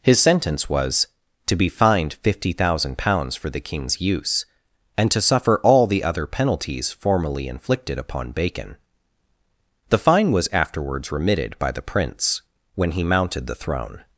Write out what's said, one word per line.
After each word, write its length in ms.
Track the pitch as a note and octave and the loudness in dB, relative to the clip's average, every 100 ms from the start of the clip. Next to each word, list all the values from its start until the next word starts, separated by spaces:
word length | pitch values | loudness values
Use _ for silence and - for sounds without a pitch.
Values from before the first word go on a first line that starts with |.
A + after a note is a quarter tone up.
His 180 | - B2 | 6 6
sentence 480 | D#3+ F3 - D2 - | 6 4 0 -2 -2
was, 400 | C#2+ C2+ - - _ _ _ | -2 0 -2 -2 _ _ _
to 100 | - | -4
be 140 | F2 F2+ | 0 0
fined 460 | - A2+ G2+ D#2 - | 4 4 4 0 -2
fifty 300 | A2 G2 F#2+ | -2 0 -4
thousand 440 | - F2+ D#2+ C#2+ C2 | -2 0 0 -2 -4
pounds 380 | - F#2+ C2 | -2 0 -2
for 140 | - - | -6 -6
the 100 | C#2+ | -8
king's 420 | - D#2 B1+ - | -8 -8 -4 -4
use, 440 | F#2 F#2+ - - - _ _ _ _ - | -2 -2 -2 -2 -4 _ _ _ _ -2
and 140 | A2+ | 0
to 100 | A2 | 2
suffer 400 | - B2+ - G#2+ | 2 2 2 4
all 220 | A2 C3 | 6 6
the 180 | A2+ G2 | 4 2
other 220 | - E2 | 0 -4
penalties 680 | D2+ - C3+ F#2+ - C2 - | -6 -2 -2 -2 -4 -6 -6
formerly 560 | - G2+ F#2+ D#2+ C#2 C2+ | -4 0 0 0 -4 -6
inflicted 520 | B1+ - B2+ - C2 | -8 -4 -4 -2 -6
upon 320 | C2 C2+ B1 | -6 -8 -6
Bacon. 460 | - F2 - G1+ - _ _ _ _ _ _ _ _ _ _ _ | -4 -4 -6 -14 -18 _ _ _ _ _ _ _ _ _ _ _
The 80 | G#2+ | 2
fine 340 | - F3+ G#3 | 4 4 4
was 180 | G2 E2 | 0 0
afterwards 580 | F#2 D2+ - C#2+ C2+ - | -2 -2 -4 -6 -6 -6
remitted 460 | D2 F2 F#2+ A1+ - | -2 0 0 -4 -4
by 120 | C2+ | -4
the 100 | B1+ | -4
prince, 600 | - G2+ D2 - - - _ _ _ | -4 -4 -4 -2 -4 -4 _ _ _
when 160 | - F2 | -4 -2
he 120 | F2 | 0
mounted 440 | E2+ F#2 F2+ - B1 | 0 0 0 -4 -8
the 80 | |
throne. 480 | - - C2+ A1+ G1+ _ | -8 -6 -6 -6 -14 _